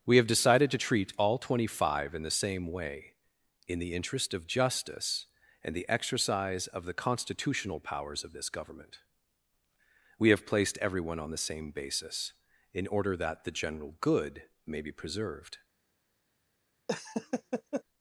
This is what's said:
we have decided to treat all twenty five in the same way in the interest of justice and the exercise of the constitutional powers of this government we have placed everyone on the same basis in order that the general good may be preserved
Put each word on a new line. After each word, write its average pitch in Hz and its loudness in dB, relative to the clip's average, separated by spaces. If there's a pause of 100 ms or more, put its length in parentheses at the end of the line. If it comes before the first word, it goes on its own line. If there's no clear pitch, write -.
we 120 8
have 120 8
decided 123 6
to 127 0
treat 107 2
all 107 4
twenty 120 0
five 76 0
in 80 -4
the 78 -4
same 95 0
way 80 -8 (540)
in 87 -2
the 87 -4
interest - -2
of 82 -6
justice - -2 (360)
and 80 -6
the 90 -4
exercise 98 0
of 90 -8
the 90 -6
constitutional 110 -2
powers 73 -8
of 78 -14
this 73 -8
government 78 -12 (1200)
we 110 8
have 104 8
placed 104 2
everyone 87 -2
on 78 -6
the 80 -6
same 78 -6
basis 73 -8 (400)
in 95 -4
order 98 0
that 80 -4
the 87 -4
general 76 -6
good 78 0 (240)
may 78 -6
be 76 -8
preserved 80 -8 (2500)